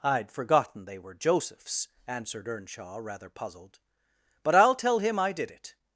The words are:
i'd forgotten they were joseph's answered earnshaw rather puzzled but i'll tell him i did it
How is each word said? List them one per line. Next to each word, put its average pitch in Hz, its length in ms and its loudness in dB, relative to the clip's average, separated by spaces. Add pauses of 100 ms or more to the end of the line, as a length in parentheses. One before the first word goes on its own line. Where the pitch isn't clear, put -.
i'd 131 280 -2
forgotten 127 540 2
they 98 120 -12
were 92 160 -16
joseph's - 760 -2 (200)
answered 113 400 -8
earnshaw 101 500 -10
rather 101 320 -12
puzzled - 500 -14 (640)
but 160 120 2
i'll 233 200 8
tell 240 240 0
him 208 200 0
i 190 120 0
did 160 200 -6
it - 240 -20 (200)